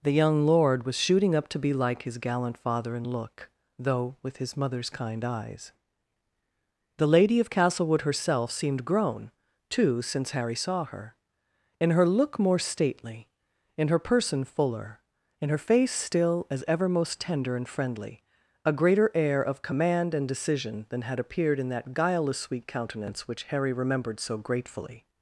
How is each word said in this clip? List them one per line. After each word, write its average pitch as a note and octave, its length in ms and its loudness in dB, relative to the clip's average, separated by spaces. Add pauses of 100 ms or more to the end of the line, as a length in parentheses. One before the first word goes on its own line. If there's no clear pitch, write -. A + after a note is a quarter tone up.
The D3 80 2
young D3+ 360 4
lord D3 360 4
was B2+ 140 -4
shooting F#3+ 380 4
up D3+ 140 0
to D#3 100 -6
be C#3+ 140 0
like B2 300 0
his A#2+ 140 -8
gallant A#2+ 400 -2
father A#2 380 -2
in A#2+ 100 -6
look, A#2+ 460 -8 (300)
though B2+ 420 -2
with C3 160 -8
his - 180 -6
mother's B2+ 360 -4
kind A2+ 340 -6
eyes: A2+ 460 -8 (1300)
the D#3 100 2
lady G3+ 320 6
of A3+ 100 0
Castlewood E3+ 520 2
herself C#3 500 0
seemed C3+ 340 -2
grown, B2 460 -2 (380)
too, B2+ 340 2
since C3+ 340 -4
Harry A#2 160 -2
saw F3+ 300 -4
her G#2+ 320 -12 (680)
in E3 80 4
her E3+ 180 6
look G3 300 2
more F#3 220 4
stately, A#2 680 -4 (480)
in D#3 120 0
her E3 100 2
person E3 460 0
fuller, A2 580 -2 (400)
in D3 80 -2
her D3 140 0
face B3 300 4
still E3+ 540 0
as C3+ 200 -4
ever E3+ 200 0
most F3 320 0
tender C3 360 -2
and B2 120 -4
friendly, A#2 540 -6 (420)
a D#3 80 4
greater F#3 440 4
air C#3+ 260 2
of - 220 -2
command F3 500 0
and C#3+ 140 0
decision B2+ 600 -4
than B2 120 -4
had A#2+ 160 -6
appeared D3 400 0
in B2+ 120 -2
that B2+ 260 -6
guileless D#3+ 420 0
sweet - 300 -6
countenance G#2+ 600 -6
which - 220 -10
Harry C3+ 240 -2
remembered B2+ 460 -2
so A2 180 -6
gratefully. A#2+ 720 -6 (140)